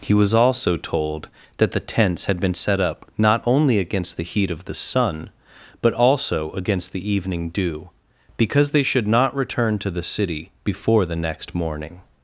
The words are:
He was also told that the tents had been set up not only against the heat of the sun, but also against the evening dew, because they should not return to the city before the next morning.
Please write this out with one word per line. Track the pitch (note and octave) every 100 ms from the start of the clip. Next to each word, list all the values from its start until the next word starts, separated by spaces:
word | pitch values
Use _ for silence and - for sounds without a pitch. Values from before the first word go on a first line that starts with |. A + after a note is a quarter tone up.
He | -
was | G#2 G2+
also | A2+ B2 B2+ - E2+
told | - E2 D#2 D#2 - _ - -
that | G#2
the | G2+
tents | - - G2+ F2
had | - F#2
been | F#2
set | F2 - F#2+
up | F2+ D#2 - -
not | A2 A#2 A#2+
only | C3+ D3+ G#2+
against | F2 G2 F2+ -
the |
heat | F2 G#2 F#2+
of | E2
the | -
sun, | D#2+ - C3+ A#2 D#2 E2+ _ _ - - -
but | A#2
also | A2+ B2 C#3 - E2 D#2
against | G2 F#2 F#2+ -
the | F#2+ G2+
evening | G2+ F2+ F2 E2+
dew, | G2+ F2+ D#2 F2 _ _ _ _ -
because | A2 C#3+ C#3+
they | D3
should | C3 C3 G#2
not | A2+ C3 C#3
return | C3 - A2+ G#2+
to | G2+
the | E2+
city | E2 - F#2+ D#2 D#2+ _
before | - F#2 - A2+
the | F2 E2+
next | D#2+ D#2 -
morning. | F2 E2 D2+ D2+ F2+ - _